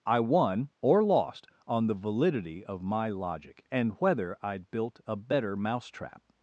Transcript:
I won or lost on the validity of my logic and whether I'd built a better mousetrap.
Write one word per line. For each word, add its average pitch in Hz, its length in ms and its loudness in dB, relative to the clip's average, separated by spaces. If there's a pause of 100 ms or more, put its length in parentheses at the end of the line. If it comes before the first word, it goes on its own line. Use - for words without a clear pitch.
I 117 140 4
won 120 500 2 (120)
or 175 220 6
lost 175 420 0 (220)
on 113 200 2
the 110 60 2
validity 104 720 -2
of 95 160 -8
my 107 280 -2
logic 92 600 -8
and 117 280 0
whether 113 420 0
I'd 98 300 -8
built 113 360 -6
a 110 100 -4
better 113 400 -2
mousetrap. 107 680 -6 (200)